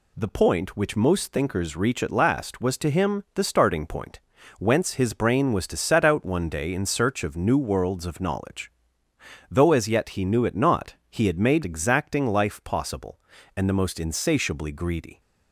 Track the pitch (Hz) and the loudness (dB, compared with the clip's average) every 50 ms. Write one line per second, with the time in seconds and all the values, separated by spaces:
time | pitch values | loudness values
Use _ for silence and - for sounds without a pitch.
0 | _ _ _ - 107 95 _ - 214 - 113 85 92 - - 104 101 - - 104 | _ _ _ -6 -6 -6 _ 2 4 4 4 2 -2 -4 -4 -4 -4 -2 0 2
1 | 107 143 190 196 - - - 123 139 139 - 95 85 80 76 80 98 117 123 - | 4 4 2 2 -2 -4 -2 -2 -2 0 -2 -2 -4 -2 -4 -2 0 0 0 0
2 | - - 85 113 127 - 92 - - - - - 113 127 131 - - 151 139 180 | -4 -2 0 0 2 2 0 -2 -8 -14 -12 -4 -4 -4 -4 -2 -2 0 2 2
3 | 196 202 208 202 - _ _ 190 196 - - 196 135 104 85 78 76 - - 71 | 2 2 0 -4 -6 _ _ -4 -4 0 2 4 4 4 2 -2 -4 -6 -8 -10
4 | - - - - _ _ _ _ - - - - 92 101 127 165 185 - - - | -10 -10 -16 -20 _ _ _ _ -20 -20 -14 -4 2 2 4 4 2 0 0 0
5 | 127 110 117 _ 110 113 123 135 139 135 110 92 - - - - - - 160 160 | 0 0 0 _ 0 2 2 2 2 2 0 0 -2 -4 -6 -6 0 2 2 4
6 | 156 151 151 135 - 90 92 87 82 80 - 76 71 85 92 90 98 - - - | 4 4 2 2 -2 -2 -2 -2 -2 -2 -2 -4 -4 -4 -2 -2 -2 -2 0 0
7 | 117 135 - - - 80 71 85 87 107 131 147 139 104 98 95 90 90 98 87 | 0 0 0 -2 -6 -6 -4 0 2 2 2 2 2 2 2 2 2 0 -2 -4
8 | 85 87 78 - 92 87 67 50 50 - - - - - _ _ _ _ _ _ | -6 -8 -6 -4 -4 -4 -4 -4 -8 -12 -14 -14 -14 -14 _ _ _ _ _ _
9 | _ _ _ _ - - - - _ _ 90 120 143 170 156 123 98 107 110 110 | _ _ _ _ -20 -20 -20 -20 _ _ 4 4 6 6 6 2 2 2 0 0
10 | - - - 98 95 90 104 123 120 95 - 92 131 170 135 - - - - _ | -2 -2 -4 -2 0 2 2 2 2 0 0 2 2 2 2 0 -4 -12 -18 _
11 | _ _ - - 113 95 82 85 104 127 147 165 156 90 80 80 80 120 123 147 | _ _ -4 0 0 0 2 2 2 2 2 2 0 -4 -8 -4 0 2 2 2
12 | - _ - 143 139 120 98 101 104 104 - - _ - - 85 - - - - | 0 _ -4 -2 0 0 2 0 0 0 -4 -10 _ -4 -4 -4 -4 -6 -10 -10
13 | - 52 - _ _ _ - - - _ _ 98 95 95 98 98 95 87 - - | -12 -16 -18 _ _ _ -20 -20 -20 _ _ -2 0 0 2 2 0 -2 -2 -6
14 | 82 80 78 - - 170 160 131 - - 82 71 76 76 73 73 87 87 85 82 | -6 -6 -4 -2 0 0 0 0 0 -2 -4 -6 -6 -8 -6 -6 -4 -4 -4 -4
15 | - - - _ _ _ _ _ _ _ | -8 -12 -20 _ _ _ _ _ _ _